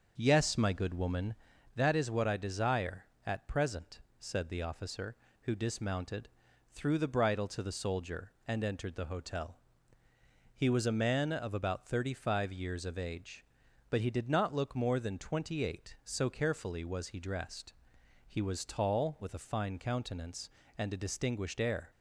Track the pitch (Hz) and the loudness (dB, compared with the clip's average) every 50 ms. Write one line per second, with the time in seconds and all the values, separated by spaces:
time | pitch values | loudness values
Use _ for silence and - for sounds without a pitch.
0 | _ _ _ - 117 131 147 156 - - - - 113 101 92 - 98 90 87 87 | _ _ _ 2 6 8 8 8 6 4 2 4 4 4 4 2 0 0 2 0
1 | 92 90 90 90 95 110 113 - - - - - - - - - 131 151 156 156 | 0 2 2 0 0 -2 -4 -8 -12 -20 -20 -20 -20 -12 -2 2 2 4 4 2
2 | 139 120 113 113 110 107 104 98 98 101 92 98 110 123 131 120 95 87 92 95 | 0 2 2 2 2 2 2 0 -2 -4 0 2 2 2 4 2 0 -2 -4 -8
3 | - _ _ _ _ - 98 - _ - - 143 147 139 107 85 85 _ - - | -16 _ _ _ _ -4 -4 -4 _ -2 0 2 2 2 0 -6 -10 _ -18 -20
4 | - _ _ _ - - - 98 85 80 87 87 82 82 82 - 98 90 - - | -20 _ _ _ -12 -4 -2 -2 -2 -2 -2 -2 -2 -4 -4 -6 -8 -8 -6 -6
5 | 98 107 117 _ _ _ _ _ _ - 113 98 110 117 - - 110 98 95 92 | -8 -8 -10 _ _ _ _ _ _ -4 -2 0 0 -2 -2 -2 -2 -2 -2 -2
6 | 90 - 101 104 - - _ _ _ _ _ _ _ _ - - - 143 156 160 | -2 -4 -8 -8 -8 -12 _ _ _ _ _ _ _ _ -14 -4 0 0 2 2
7 | 156 139 127 123 117 110 104 101 104 98 - - 95 98 - - - 101 95 92 | 2 2 4 6 6 6 6 2 0 -2 -2 -4 -2 -2 -4 -2 0 0 0 0
8 | 87 87 85 87 92 - _ _ _ - 113 110 107 104 98 - - 95 85 - | -2 -4 -6 -6 -8 -12 _ _ _ -2 0 0 0 -2 -2 -4 -6 -6 -4 -6
9 | 90 78 92 90 - - - 87 78 78 - - _ _ _ _ _ _ - _ | -6 -4 -4 -6 -6 -4 -4 -4 -4 -6 -10 -18 _ _ _ _ _ _ -20 _
10 | _ _ _ _ _ - _ _ _ - _ - 139 127 123 123 110 117 110 110 | _ _ _ _ _ -20 _ _ _ -20 _ 2 4 4 4 4 4 2 2 4
11 | 113 117 127 139 147 151 160 147 117 110 101 101 101 95 92 - - - 123 120 | 4 4 4 2 2 0 0 -2 -2 -2 -2 0 2 0 0 0 -2 0 0 0
12 | 123 135 131 - - 120 107 101 101 95 95 92 92 90 90 87 87 92 82 92 | 0 0 -4 -2 0 2 2 2 2 0 -2 -4 -2 -2 -2 -2 -4 -4 -4 -2
13 | 90 85 85 85 - - - - _ _ _ _ _ - _ - _ _ - 117 | -4 -4 -4 -6 -10 -14 -18 -18 _ _ _ _ _ -20 _ -20 _ _ 0 2
14 | 110 123 117 123 117 127 147 170 208 - 143 143 139 - - 127 120 120 127 131 | 2 2 0 0 0 2 2 2 2 2 2 0 -2 0 0 0 2 4 2 2
15 | 117 107 95 90 - - 156 160 160 - 170 151 127 85 - - - - - - | 0 -2 -4 -4 -4 -2 -2 -2 -2 -2 -2 0 0 0 -2 -6 -12 -18 -20 -18
16 | _ - - - 135 123 - - 147 156 151 - - 98 87 85 85 85 92 90 | _ -8 -2 0 0 0 2 0 0 0 0 0 -4 -4 -4 -4 -4 -2 -4 -4
17 | 87 - - 95 87 95 98 87 82 - - - - - _ - - - - - | -4 -6 -8 -8 -4 -4 -4 -4 -4 -6 -10 -14 -14 -16 _ -20 -20 -20 -20 -20
18 | - - - - - - - 110 101 95 92 - - - - - 104 98 101 113 | -20 -20 -20 -20 -20 -4 -2 0 0 0 0 -4 -6 -6 0 2 2 4 4 4
19 | 143 160 151 - 101 95 - - - - - 110 104 98 95 85 - 123 123 127 | 2 0 -2 -6 -10 -8 -8 -10 -6 -4 -2 -2 0 -2 -4 -4 -2 -2 -2 -2
20 | 120 - 101 85 82 82 - - - - _ - - - - - 104 101 101 95 | -2 -4 -6 -6 -6 -8 -8 -10 -12 -12 _ -20 -20 -16 -6 -4 -4 -4 -2 -4
21 | 101 95 - - - 127 120 101 95 90 - - 113 120 110 85 85 - _ _ | -4 -4 -2 -2 0 0 0 0 -2 -4 -2 -2 0 0 0 -2 -4 -10 _ _